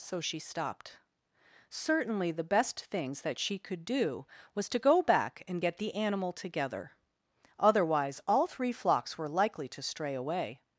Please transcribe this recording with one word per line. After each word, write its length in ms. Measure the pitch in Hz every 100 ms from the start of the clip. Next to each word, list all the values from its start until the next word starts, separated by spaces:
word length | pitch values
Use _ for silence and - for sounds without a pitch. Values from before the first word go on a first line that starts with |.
So 180 | - 180
she 200 | 156 160
stopped. 580 | - - 143 98 - - _ _ _ _ _ - _
Certainly 640 | - - 320 240 214 175
the 120 | 165
best 360 | 165 202 262 -
things 360 | - 190 131 143
that 180 | 160 127
she 180 | - 196
could 280 | - 180
do 400 | 165 269 180 113 - - -
was 140 | - 202
to 100 | 240
go 220 | 277 339
back 420 | 320 170 113 - -
and 140 | 175
get 180 | 175 170
the 160 | 214
animal 380 | 208 214 196 185
together; 640 | - 180 165 135 98 - _ _ _ _ _ _ -
otherwise 640 | 208 208 165 156 139 139 -
all 220 | 220 339
three 240 | - 247
flocks 460 | 233 185 139 - -
were 100 | 151
likely 380 | 165 220 - 131
to 140 | -
stray 340 | - - 147 135
away. 460 | 131 180 113 127 _